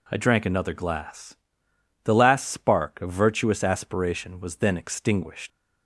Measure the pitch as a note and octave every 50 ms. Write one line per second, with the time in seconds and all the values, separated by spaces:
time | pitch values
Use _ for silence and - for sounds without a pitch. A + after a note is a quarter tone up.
0 | _ _ - A2 - B2 A#2+ G#2+ - G2+ F#2 F#2 E2+ - D#2+ - F2+ F2 D#2+ D2+
1 | D2+ - - - - - - _ _ _ _ _ _ _ _ _ _ _ _ _
2 | _ - G#2+ A2+ A#2+ B2+ C#3 - - - - - _ - G#2+ E2+ D2+ - _ -
3 | - F2+ F2 F#2 G#2 A2 G#2+ - - A2 G2+ - - F#2+ F#2+ - - _ - F#2
4 | F2+ F2 F2 - - F2+ F2+ F2+ F#2 F2+ - _ A#2 G#2 F2+ E2+ - - - -
5 | _ A#2 G#2 F#2+ D#2+ D#2+ - - - - _ _ _ _ _ _ _